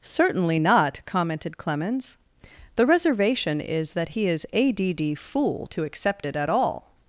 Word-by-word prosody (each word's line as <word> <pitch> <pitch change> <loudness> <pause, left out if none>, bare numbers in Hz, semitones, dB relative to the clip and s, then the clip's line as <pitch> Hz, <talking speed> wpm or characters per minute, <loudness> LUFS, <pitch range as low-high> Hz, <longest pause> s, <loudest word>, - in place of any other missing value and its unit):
"Certainly 185 - +2
not," 200 +10 +4
commented 170 -4 -3
Clemens; 180 - -4 0.6
"the 235 +2 +5
reservation 250 - +3
is 160 0 -4
that 170 -1 -3
he 215 -3 -2
is 165 -3 -1
a 255 +4 +4
d 190 -4 -1
d 155 -2 -2
fool 280 - -3
to 165 - -4
accept 200 +3 -3
it 145 - -5
at 145 0 -2
all." - - 0
175 Hz, 160 wpm, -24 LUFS, 160-235 Hz, 0.6 s, the